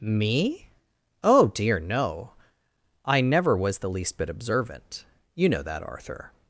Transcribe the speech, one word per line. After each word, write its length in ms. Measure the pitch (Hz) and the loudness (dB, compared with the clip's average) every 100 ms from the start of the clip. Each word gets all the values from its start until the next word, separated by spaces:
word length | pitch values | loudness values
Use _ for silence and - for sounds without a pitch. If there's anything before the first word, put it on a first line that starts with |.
'Me? 680 | 107 107 107 127 220 349 - _ _ _ _ _ | 0 0 2 2 0 -4 -16 _ _ _ _ _
Oh 240 | 196 269 135 | 4 6 6
dear, 240 | - 107 95 | 2 -2 -2
no! 540 | 85 120 110 80 113 - _ _ _ _ _ _ | -2 -2 -2 -6 -14 -20 _ _ _ _ _ _
I 160 | - 139 | 0 2
never 340 | 127 156 175 | 4 2 4
was 220 | 98 98 98 | 2 0 -2
the 120 | 98 | -6
least 280 | 92 90 - | -4 -6 -6
bit 120 | 80 | -6
observant; 760 | 98 113 120 101 71 _ - - _ _ | -6 -2 -2 -4 -12 _ -18 -18 _ _
you 120 | - 180 | 0 0
know 160 | 90 | 0
that, 200 | 78 78 | -4 -8
Arthur. 500 | - - - - - _ | -10 -12 -12 -14 -14 _